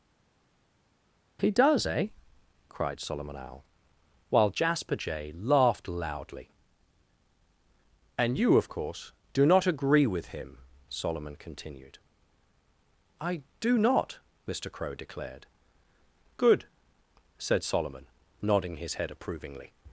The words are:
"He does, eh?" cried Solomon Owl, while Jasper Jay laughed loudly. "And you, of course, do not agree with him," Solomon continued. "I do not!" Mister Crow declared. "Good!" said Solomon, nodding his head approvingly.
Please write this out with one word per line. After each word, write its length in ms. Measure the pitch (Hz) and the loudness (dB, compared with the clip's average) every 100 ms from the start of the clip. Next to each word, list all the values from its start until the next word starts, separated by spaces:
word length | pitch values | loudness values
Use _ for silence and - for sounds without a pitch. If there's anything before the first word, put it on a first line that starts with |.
| _ _ _ _ _ _ _ _ _ _ _ _ _ - | _ _ _ _ _ _ _ _ _ _ _ _ _ -2
"He 100 | 214 | 0
does, 360 | 202 277 285 - | 4 4 4 0
eh?" 220 | 95 208 - _ - _ _ _ | -2 -4 -8 _ -20 _ _ _
cried 320 | - 76 71 | -6 -4 -4
Solomon 360 | - 73 73 69 | -8 -8 -8 -10
Owl, 280 | 64 65 _ _ _ _ _ _ _ | -14 -16 _ _ _ _ _ _ _
while 220 | 123 107 | 4 4
Jasper 440 | - 165 170 - | 2 -2 -2 -4
Jay 380 | 147 - 78 76 | -6 -4 -6 -8
laughed 540 | 82 110 143 123 107 - | -8 2 6 6 2 -6
loudly. 640 | 87 80 76 73 67 67 _ _ _ _ _ _ _ _ _ _ _ _ _ _ _ _ - | -6 -4 -6 -10 -14 -16 _ _ _ _ _ _ _ _ _ _ _ _ _ _ _ _ -2
"And 180 | 120 135 | -2 2
you, 220 | 240 131 | 4 4
of 100 | - | 2
course, 440 | - 78 98 - _ _ | -6 -8 -8 -16 _ _
do 140 | - 143 | 2 6
not 200 | 185 180 | 6 4
agree 400 | 143 139 147 131 | 0 4 4 4
with 200 | 90 - | 0 -6
him," 340 | 76 67 67 - - _ | -12 -12 -16 -20 -20 _
Solomon 460 | - 85 80 76 73 | -6 -4 -4 -8 -10
continued. 600 | 85 76 78 69 65 - _ _ _ _ _ _ _ _ _ _ _ _ | -14 -12 -12 -14 -18 -20 _ _ _ _ _ _ _ _ _ _ _ _
"I 200 | 170 175 - _ | -6 -6 -8 _
do 180 | 233 247 | 2 4
not!" 420 | 214 262 - - _ _ - | 6 4 0 -12 _ _ -8
Mister 220 | 90 - | -6 -8
Crow 280 | - 78 65 | -6 -6 -6
declared. 500 | 71 - 67 67 - _ _ _ _ _ _ _ _ - | -10 -8 -10 -12 -20 _ _ _ _ _ _ _ _ 2
"Good!" 280 | 240 175 - _ _ _ _ _ _ _ | 4 4 0 _ _ _ _ _ _ _
said 260 | - 101 | 0 0
Solomon, 440 | - 90 78 67 - _ _ _ | 2 -2 -2 -10 -18 _ _ _
nodding 360 | 104 101 87 78 | 0 0 0 -8
his 160 | 82 | -8
head 180 | - 85 | -6 -6
approvingly. 600 | 90 - 80 76 69 64 _ - | -6 -10 -8 -10 -14 -16 _ -20